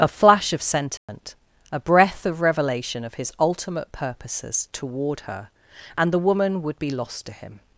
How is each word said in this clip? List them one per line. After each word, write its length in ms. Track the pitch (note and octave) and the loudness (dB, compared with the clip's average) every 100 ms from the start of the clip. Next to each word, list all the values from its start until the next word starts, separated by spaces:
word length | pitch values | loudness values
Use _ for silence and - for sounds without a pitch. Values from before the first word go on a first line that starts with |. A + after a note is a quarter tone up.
A 40 | D3+ | 0
flash 440 | - G#3 G3+ - | 6 6 6 2
of 120 | D#3 | 0
sentiment, 720 | - D3+ C#3+ - - G#2+ - - _ _ _ | 0 0 -2 -10 -14 -16 -18 -20 _ _ _
a 80 | D3 | -8
breath 460 | - F3 F#3+ - | 4 6 6 2
of 160 | G3 D#3+ | -6 0
revelation 640 | E3 D#3 C#3+ B2 - A#2+ | 0 2 0 -2 -6 -8
of 80 | A#2 | -8
his 180 | - B2+ - | -8 -8 0
ultimate 520 | D#3+ F3 - E3 - | 0 2 -4 -8 -8
purposes 760 | - C3+ B2 - - A#2+ - - | -6 -6 -6 -10 -8 -4 -4 -4
toward 480 | - C3+ B2+ C#3+ C#3+ | -8 -8 -4 -4 -4
her, 280 | - F#2+ G#2 _ _ - - | -8 -12 -12 _ _ -20 -12
and 160 | - E3+ | -2 2
the 140 | F3+ | 2
woman 380 | F#3 G3 G3 F#3+ | 2 2 0 -2
would 180 | D3+ D3 | -4 -4
be 100 | D3 | -6
lost 360 | C3 A#2 - | -4 -6 -10
to 80 | - | -14
him. 260 | F#2+ - G#2 _ | -16 -18 -18 _